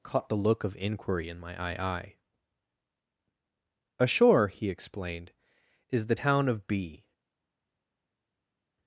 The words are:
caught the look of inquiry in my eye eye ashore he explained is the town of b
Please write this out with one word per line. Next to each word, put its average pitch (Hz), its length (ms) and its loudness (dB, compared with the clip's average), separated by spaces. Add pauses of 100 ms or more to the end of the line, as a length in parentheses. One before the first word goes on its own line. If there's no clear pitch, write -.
caught - 280 -4
the 107 80 0
look 107 260 2
of 95 120 -4
inquiry 92 540 -4
in 85 80 -12
my 87 220 -12
eye 90 400 -4
eye - 160 -16 (1800)
ashore 127 500 6
he 98 220 -4
explained 87 640 -10 (560)
is 110 160 -2
the 113 100 2
town 139 380 2
of 110 180 -4
b 95 400 -4 (1800)